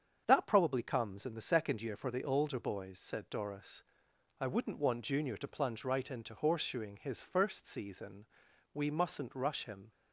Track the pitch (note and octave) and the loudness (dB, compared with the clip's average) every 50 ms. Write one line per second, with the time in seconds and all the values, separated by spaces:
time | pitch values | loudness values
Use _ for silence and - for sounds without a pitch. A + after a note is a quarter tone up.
0 | _ _ _ _ _ - B3+ E4 - - - G3 F3+ D3 C3 B2 - - - C3 | _ _ _ _ _ 6 6 6 6 6 6 8 8 8 2 0 0 2 2 2
1 | A#2 G#2 F#2+ G2 - B2+ A2 A2+ - - E3+ E3 - - C3 G#2+ A2+ A2+ G#2 - | 2 0 -4 -6 -6 -6 -6 -4 0 4 4 4 4 4 -2 0 -2 -6 -6 -4
2 | - C3 A2+ B2+ - - C3 C#3 D3+ D3 - A#2+ - B2 G#2 G2+ F#2+ F#2+ F#2 - | -4 -4 -2 -2 -2 2 2 2 2 0 -2 -4 -2 -2 -2 -2 -4 -8 -8 -8
3 | - - - A2+ G2 _ - A#2 G#2 G#2 G2+ G2+ - - - - _ _ _ _ | -6 -4 -4 -6 -6 _ -4 -2 -2 -2 -4 -8 -10 -12 -14 -14 _ _ _ _
4 | _ _ _ _ _ _ _ _ C#3 C3 C#3+ A3+ - - E3+ - D3 C3 A#2+ A#2+ | _ _ _ _ _ _ _ _ -4 0 0 0 -2 -2 -4 2 2 2 2 0
5 | A2+ - C#3 D3 D#3 C3+ G#2+ - - - - - D3 B2+ A#2 G#2+ - B2+ C3 C3+ | -2 0 0 0 0 0 -2 -4 -6 -10 -2 -2 -2 -2 -2 -4 -2 0 0 0
6 | B2 - C3+ A#2+ A2 - A2+ - C#3+ D#3 E3+ D#3+ - - - B2 A2 G2+ G2+ G2 | 0 -4 -8 -8 -8 -12 -6 0 2 2 2 2 0 -4 -2 -4 -4 -6 -10 -8
7 | - D3 A#2+ - - - - F3+ G3 G3+ - - - - - C3 G#2 G2+ F#2 - | -6 -6 -6 -6 -8 -2 2 2 2 2 0 -6 -6 -6 -6 -6 -6 -8 -8 -10
8 | G#2 G2+ G#2 G2+ G#2 _ _ - _ _ _ _ _ _ _ D3 D3 D3 D3 D#3+ | -12 -12 -12 -14 -18 _ _ -20 _ _ _ _ _ _ _ -2 -2 0 2 0
9 | F3 E3 - - C#3 A#2 - C3 B2+ D3 D3 - - B2 G2+ G2 F#2+ A2 _ _ | 0 0 0 -6 -6 -6 -4 0 0 0 0 -2 -6 -6 -10 -10 -12 -18 _ _
10 | _ _ | _ _